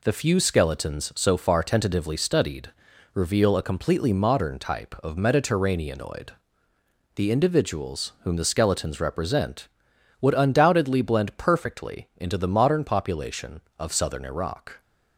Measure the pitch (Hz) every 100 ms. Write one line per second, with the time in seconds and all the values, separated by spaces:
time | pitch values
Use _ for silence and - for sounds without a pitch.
0 | - - 156 185 - 120 85 87 80 73
1 | - - - 90 - 85 - 113 101 87
2 | 78 78 - 160 78 65 - _ _ -
3 | _ 101 85 104 101 95 - 92 - 175
4 | 131 95 107 131 80 67 - 65 - -
5 | 80 80 107 143 - 101 95 90 76 65
6 | 50 50 - - _ _ _ _ _ _
7 | _ - 101 123 185 170 98 80 65 69
8 | - _ 95 85 82 - 110 87 82 73
9 | 78 - 82 139 69 69 - _ _ _
10 | _ _ 131 135 139 131 160 170 135 131
11 | 123 113 104 - - 170 - - - -
12 | - _ 87 92 90 104 135 151 143 101
13 | - 82 62 - - 76 _ - 78 -
14 | 78 67 65 71 90 - - - _ _
15 | _